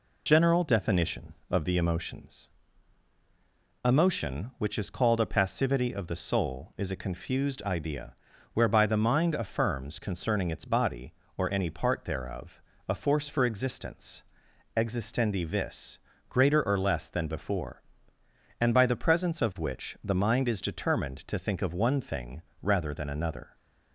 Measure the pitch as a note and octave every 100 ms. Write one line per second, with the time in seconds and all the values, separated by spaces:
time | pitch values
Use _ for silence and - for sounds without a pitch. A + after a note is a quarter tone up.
0 | _ _ - D#3 E3+ E3+ F3 A2 - F#2
1 | E2 - - - _ F2+ D#2 F2 E2+ E2
2 | - - - - - _ _ _ _ _
3 | _ _ _ _ _ _ _ _ B2 C3
4 | F#3 - D2+ C#2 A#2 _ G#2+ - G2+ -
5 | B2 A2+ A2 - F#2+ - C3 C3+ B2 -
6 | F2 E2+ - A#2+ D2+ C2 - - F#2+ F#2
7 | G2 E2+ - C3 C#3+ C3+ G2+ F2 D#2+ C#2
8 | A1+ - _ - - - A2+ G#2+ G#2+ G#2+
9 | A2 C#3+ E3+ D#3 A2 - A#2+ C#2 C2+ -
10 | - F2 - G#2 F2 D#2+ - A#2+ A2 B1
11 | C2 _ _ - F#2 G2 F2 - A#2+ -
12 | - C#2 B1 A#1+ - - _ _ - G2+
13 | C#3+ D3 - - B2 G#2+ B2+ - - -
14 | - - _ _ _ _ _ - A2+ A#2
15 | A2 - A2 G2 D#2+ G2+ B1 - - -
16 | _ _ _ B2 C#3 D3+ - G2 F#2+ E2+
17 | - - D#2+ D#2 - G2 B1+ - _ _
18 | - _ _ _ _ _ A#2+ A#2 B2 A#2
19 | - E3 F3 D#3 A#2 F2 D2+ B1+ - -
20 | G2 F#2 G#2 B2 B2 G#2+ - - - C#3
21 | C#2+ C2+ - G2 - F2+ F2+ F2 A#2 C#3+
22 | - C#2 A#1+ C#2 - _ G2 G2 D2+ D2
23 | C#2+ D2 E2 A#1+ - _ _ _ _